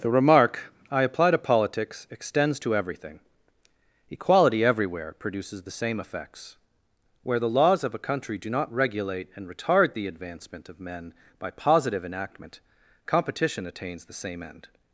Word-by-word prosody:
The 115 - -1
remark 130 +1 +5 0.2
I 135 -1 +2
apply 165 +7 +3
to 165 - +4
politics 110 -6 -1
extends 145 -1 -1
to 115 -2 -1
everything; 90 -4 -6 0.9
equality 170 -12 +4
everywhere 90 -10 0
produces 100 -1 -8
the 95 +1 -11
same 115 -2 -3
effects; - - -12 0.6
where 120 -2 -1
the 115 0 -2
laws 170 +5 +5
of 130 - -3
a - - -10
country 130 -7 -5
do 110 - -10
not 130 +1 -3
regulate 105 -8 -2
and 100 -2 -13
retard 170 - +2
the 105 -3 -6
advancement 85 -2 -13
of - - -18
men 90 -2 -12 0.2
by - - -9
positive 145 - +2
enactment, 95 +2 -11 0.4
competition 160 - -1
attains 90 -1 -11
the - - -15
same 85 -1 -8
end. 80 - -17
110 Hz, 155 wpm, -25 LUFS, 95-135 Hz, 0.9 s, remark